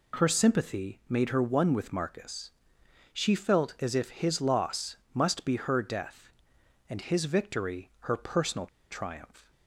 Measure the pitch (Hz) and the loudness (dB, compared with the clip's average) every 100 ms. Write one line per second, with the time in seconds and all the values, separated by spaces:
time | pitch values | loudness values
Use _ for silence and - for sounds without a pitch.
0 | _ - 165 - 226 202 - 101 95 - | _ 0 2 6 4 4 -2 -6 -8 -12
1 | _ 120 123 131 120 131 175 117 - 95 | _ 0 2 2 2 2 4 2 0 -4
2 | 82 - - - - _ _ _ _ _ | -4 -8 -14 -14 -14 _ _ _ _ _
3 | _ - - 196 - 190 139 - 131 127 | _ -2 2 2 4 4 4 -2 0 0
4 | - - 165 160 135 123 85 - - - | -2 -2 -2 0 2 2 0 -4 -8 -14
5 | _ 123 165 - - 123 - 131 107 107 | _ 0 0 0 -2 -2 0 -2 0 -6
6 | 85 - - _ _ _ _ _ _ 104 | -8 -16 -20 _ _ _ _ _ _ -10
7 | - 175 160 180 208 117 95 90 - _ | -2 -2 2 0 0 -4 -2 -6 -12 _
8 | - 117 - 175 156 - 90 _ _ - | -4 -4 0 -2 0 -4 -8 _ _ -8
9 | 92 78 - - _ _ | -8 -8 -16 -20 _ _